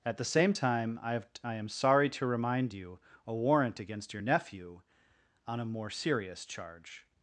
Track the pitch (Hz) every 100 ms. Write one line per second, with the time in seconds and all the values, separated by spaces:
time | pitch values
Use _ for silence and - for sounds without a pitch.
0 | 120 113 120 160 185 202 127 120 113 117
1 | 117 117 - - 120 110 107 - 135 139
2 | 143 - 127 120 120 123 127 98 90 90
3 | _ - - 113 120 151 123 101 98 107
4 | - 107 104 160 - 98 90 87 _ _
5 | _ _ _ _ - 117 113 113 107 -
6 | 165 127 95 87 - - 85 85 80 -
7 | _ _